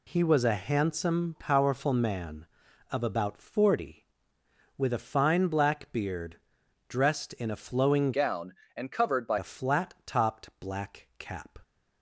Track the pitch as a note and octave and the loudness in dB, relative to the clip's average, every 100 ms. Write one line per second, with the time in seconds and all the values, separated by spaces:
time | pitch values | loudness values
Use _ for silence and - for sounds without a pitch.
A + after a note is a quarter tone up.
0 | - E3+ E3 D3 A#2+ G#2 - C#3+ D#3+ - | -2 0 4 4 4 0 0 2 2 0
1 | F3+ E3+ E3+ D#3 - C#3 C#3 C3 C#3+ B2 | -2 0 -2 -6 0 2 2 0 0 0
2 | A#2 F#2+ E2 D#2 D#2 _ _ _ _ B2+ | 0 -2 -6 -10 -16 _ _ _ _ -4
3 | A2+ G#2 G#2 - - - G#3 C3+ D#2 - | -2 0 -2 -6 -6 2 4 2 -2 -14
4 | _ _ _ _ _ _ _ - C3 A#2 | _ _ _ _ _ _ _ -4 -2 -2
5 | - C#3+ C#3+ F3 F#3 D3+ D3 D3+ - A#2 | -2 0 2 2 2 2 2 0 -6 -4
6 | G2 F2+ E2 - _ _ _ _ _ B2 | -2 -4 -8 -12 _ _ _ _ _ 0
7 | C#3 D3+ - - A2+ G#2+ - B2 C3+ C#3+ | 0 0 -10 -6 -6 -6 -4 2 4 4
8 | C#3 B2+ C#3 F2+ F2+ - _ - C3 - | 2 2 0 -2 -8 -16 _ -10 -8 -2
9 | A#3 C3 A#2 G#2 F2+ - C3 D3 F#3 - | 0 0 0 -2 -2 -6 -2 -2 -2 -14
10 | - C3 A2 - - _ F#2+ F#2+ G2+ - | -4 0 0 -2 -20 _ -8 -6 -8 -14
11 | _ _ - F2 - - - _ _ _ | _ _ -14 -12 -14 -20 -20 _ _ _